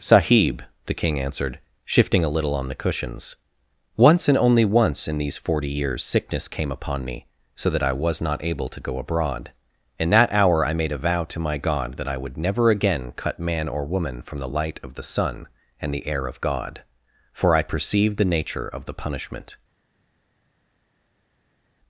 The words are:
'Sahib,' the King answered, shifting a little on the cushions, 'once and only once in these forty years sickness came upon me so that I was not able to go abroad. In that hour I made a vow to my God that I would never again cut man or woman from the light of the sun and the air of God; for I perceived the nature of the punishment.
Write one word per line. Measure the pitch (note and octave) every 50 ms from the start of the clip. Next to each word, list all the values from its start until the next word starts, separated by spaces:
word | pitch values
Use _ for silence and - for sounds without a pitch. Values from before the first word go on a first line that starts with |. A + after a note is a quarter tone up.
| -
'Sahib,' | - A2+ G2+ F2 - B2 A2+ F2 C#2+ B1+ - - - _ _ _
the | - -
King | - - E2+ D2+ C#2+
answered, | C2+ C#2 - - D2 C2+ C2 - _ _ _ _ _
shifting | - - - A2+ - - F#2 E2
a | D2+
little | D2+ D#2+ D2+ D2 C#2+
on | C#2 C2 C2
the | C2
cushions, | - - F#2 - - - B1 A1+ A#1 - - - _ _ _ _ _ _ _ _ _ _ _ _
'once | - A#2 C#3+ E3+ E3+ -
and | - C#3
only | - B2 B2 A#2+ A#2 A2+
once | G2+ G2+ A#2+ A2+ E2+ C#2+ - -
in | D#2+ D#2 D2+
these | D2 D2 -
forty | - - - D#2+ D2+ C#2+ C#2+
years | C#2+ C#2+ C#2+ C#2 B1 A#1+ -
sickness | - - A2 - - E2 - -
came | - - - D#2+ C#2+
upon | C#2 - - - C#2+ C#2 C2
me | B1+ A#1+ A#1 _ _ _ _ _ _ _
so | - - F#2
that | D2+ C#2 C#2
I | C2+ C2
was | C2+ D2+ E2+ D#2+ -
not | E2+ D#2 D2 - -
able | E2+ E2 C2+ C2 C2
to | - C#2+
go | - - B1+
abroad. | B1+ C2+ - E2 E2 D#2+ C#2+ B1+ A#1+ - - _ _ _ _ _ _ _ _ _ -
In | E2 E2
that | G2+ A2 A#2+ - -
hour | G#2 G2+ F#2 E2+ D#2+ C#2
I | C#2+ E2
made | E2 D#2+ D2+
a | D2+
vow | C#2 C#2 E2+ F2 E2+ E2
to | - - E2
my | E2 D2+ D2+ C#2+
God | - E2 D2+ C#2 B1+ B1 C2+
that | C#2+ C#2
I | C#2 C#2
would | C2 C2+ C2+ C2
never | D2 E2 F#2 G2+ A#2+ A#2+ A#2
again | G#2+ G2+ G#2 G2+ E2+ C#2 B1+ B1
cut | - - - - - -
man | E2+ E2+ E2+ D#2+ D#2 D2
or | A#1+ D2 C#2+
woman | D2 F2 F#2+ E2+ C#2 B1 B1 -
from | - D2+ C#2+
the | C2+ B1
light | C2 D2+ D#2+ D#2+ - -
of | - C2+ B1+
the | B1+
sun | B1+ - - G#2 F#2+ D2 A#1+ G#1+ - - _ _ _ _ _ _
and | - D2+
the | C#2+ C#2+ -
air | D2 D2+ C#2 C2
of | C2 C2 -
God; | - D2+ C#2 B1+ - - - - _ _ _ _ _ _ _ _ _ _
for | _ - - F2+ E2
I | D#2+
perceived | D#2 - - D#2+ - - - G2+ G#2 G#2+ G#2
the | G#2 G#2
nature | F#2 E2+ D#2+ D#2 - - C2 A#1 G#1
of | - C2+ C#2
the | - C#2+
punishment. | - - D#2 C#2+ C2 - - A#1+ A1 G1+ - - _ _ _ _ _ _ _ _ _ _ _ _ _ _ _ _ _ _ _ _ _ _ _ _ _ _ _ _ _ _ _ _ _ _ _ _ _ _ _ _ _ _ _ _ _ _